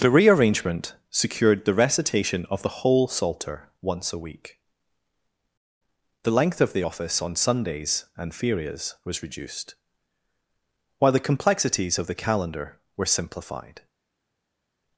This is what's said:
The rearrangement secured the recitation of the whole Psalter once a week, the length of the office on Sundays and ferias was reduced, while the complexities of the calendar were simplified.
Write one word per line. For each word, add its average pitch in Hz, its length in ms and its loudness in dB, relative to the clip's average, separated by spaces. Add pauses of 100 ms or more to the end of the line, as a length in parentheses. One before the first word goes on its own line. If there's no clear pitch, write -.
The 127 80 4
rearrangement 123 840 4 (160)
secured 107 540 2
the 101 100 4
recitation 107 760 0
of 98 140 -4
the - 180 -4
whole 131 260 4
Psalter - 640 -6 (140)
once 90 280 -4
a 87 60 -8
week, 80 400 -14 (1700)
the 117 80 0
length 147 280 2
of 127 140 2
the 98 80 0
office 85 420 -4
on 87 140 -6
Sundays 90 680 -2 (100)
and 87 160 -8
ferias 82 720 -4
was 87 200 -8
reduced, 69 520 -12 (1200)
while 139 120 6
the 131 80 2
complexities 135 800 0
of 85 80 -4
the - 80 -4
calendar 85 640 -4 (160)
were 98 100 -2
simplified. - 760 -6 (1160)